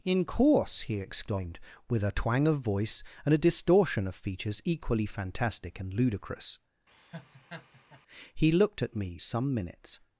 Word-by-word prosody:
"In 185 -1 +1
course!" 265 - +4
he 110 -6 -5
exclaimed, 95 -3 -5 0.3
with 115 -4 0
a 100 - -1
twang 130 +6 +1
of 155 -3 +2
voice 105 -2 0 0.2
and 150 +2 +5
a - - +4
distortion 170 - +4
of 95 - -7
features 105 +2 -4
equally 120 -10 -2
fantastic 95 -2 -4
and 95 -1 -9
ludicrous. 110 -3 -2 1.7
He 155 0 +3
looked 205 -1 +3
at 120 -1 -4
me 90 -6 -7
some 125 - 0
minutes. 95 -9 -3
115 Hz, 140 wpm, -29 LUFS, 100-155 Hz, 1.7 s, and